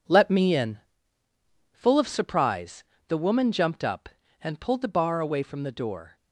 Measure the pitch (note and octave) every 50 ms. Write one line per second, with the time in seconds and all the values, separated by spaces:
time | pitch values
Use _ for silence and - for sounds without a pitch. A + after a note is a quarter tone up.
0 | _ - E3 G3 G3+ - F#3+ F#3+ F#3 F#3 E3+ C#3 A#2+ A2 G#2+ - _ _ _ _
1 | _ _ _ _ _ _ _ _ _ _ _ _ _ _ _ _ - A#3+ C4+ D4
2 | C4+ - - - G#3 - - E3 C#3 A#2+ G2+ F2+ F2 E2+ - - - _ _ _
3 | _ _ E3 D#3 D#3+ F#3+ A3+ B3+ C4 A#3+ G#3 - E3+ D#3+ E3 _ - A#2 F#2+ -
4 | _ - _ _ _ _ _ _ - D#3+ D3+ - - - B3+ B3+ B3+ A3 - F3+
5 | E3 E3 E3 E3 D#3+ D3+ D#3 C#3 C#3 - - C#3+ C#3+ C#3 A#2 - B2+ A2 G2 E2+
6 | E2 - _ _ _ _